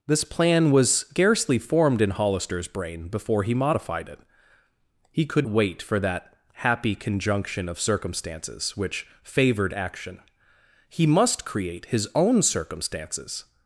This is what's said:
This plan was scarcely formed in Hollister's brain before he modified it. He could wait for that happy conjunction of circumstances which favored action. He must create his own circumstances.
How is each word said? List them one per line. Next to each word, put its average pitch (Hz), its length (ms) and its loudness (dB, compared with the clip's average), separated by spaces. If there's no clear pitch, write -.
This 151 160 2
plan 165 480 4
was 135 240 6
scarcely 185 640 2
formed 147 420 2
in 101 100 4
Hollister's 92 560 -2
brain 82 400 -10
before 104 360 0
he 113 100 0
modified 127 560 -2
it. - 100 -16
He 160 140 0
could 143 220 0
wait 104 340 0
for 107 180 -2
that 92 360 -4
happy 117 400 0
conjunction 101 720 -2
of 87 120 -8
circumstances 85 1000 -6
which 95 300 -6
favored 107 500 0
action. 92 480 -8
He - 180 2
must 185 400 4
create 87 400 -6
his 107 280 -2
own 208 280 4
circumstances. - 1040 -6